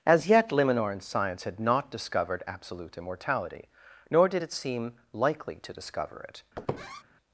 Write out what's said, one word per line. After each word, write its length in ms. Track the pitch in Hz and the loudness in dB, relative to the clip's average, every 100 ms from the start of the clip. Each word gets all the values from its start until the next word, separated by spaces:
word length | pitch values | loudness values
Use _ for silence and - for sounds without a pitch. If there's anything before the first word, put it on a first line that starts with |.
As 220 | - 165 156 | 8 6 8
yet 220 | 226 226 | 6 6
Limanoran 540 | 143 139 120 107 98 | 2 4 2 0 -6
science 400 | - 113 98 92 | -4 -2 -2 -4
had 160 | 110 98 | -8 -2
not 320 | 113 131 - | 2 2 0
discovered 520 | 113 - 98 87 90 - | -12 -2 -2 0 -4 -6
absolute 500 | 95 - 90 82 - | -12 -12 -12 -12 -12
immortality; 720 | 87 92 - 127 87 - - _ - - _ | -10 -8 -2 -2 -2 -10 -18 _ -20 -20 _
nor 180 | 156 185 | 4 6
did 160 | 190 | 2
it 120 | 160 | -4
seem 420 | - 139 120 117 117 _ | -6 -4 -4 -4 -10 _
likely 440 | 107 135 156 - 82 | 0 2 2 -8 -12
to 160 | - | -12
discover 480 | - - - 76 - | -12 -8 -6 -6 -8
it. 240 | - - _ - - - - 1077 _ _ _ | -16 -16 _ -8 -6 -8 -10 -16 _ _ _